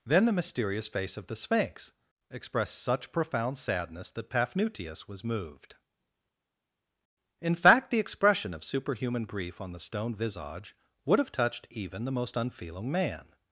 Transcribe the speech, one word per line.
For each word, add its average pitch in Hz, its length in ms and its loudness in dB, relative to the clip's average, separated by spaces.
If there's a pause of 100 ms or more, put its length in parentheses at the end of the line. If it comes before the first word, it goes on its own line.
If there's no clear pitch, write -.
Then 170 200 6
the 233 60 4
mysterious 110 560 0
face 98 300 -4
of 104 100 -10
the 113 80 -6
sphinx - 580 -2 (360)
expressed 113 500 -2
such 131 320 0
profound 135 460 -2
sadness 87 540 -4
that - 180 -8
Paphnutius 123 800 -2
was 98 160 -12
moved. 95 520 -4 (1700)
In 170 140 2
fact, 202 360 8
the 233 80 4
expression - 540 2
of 78 100 -8
superhuman 123 640 -2
grief 95 360 -6
on 92 100 -6
the 87 80 -10
stone 113 340 -2
visage 95 640 -6 (300)
would 190 140 6
have - 120 -2
touched - 380 0
even 101 360 -6
the 135 60 -2
most 123 240 -2
unfeeling 110 540 -4
man. 147 440 -4 (180)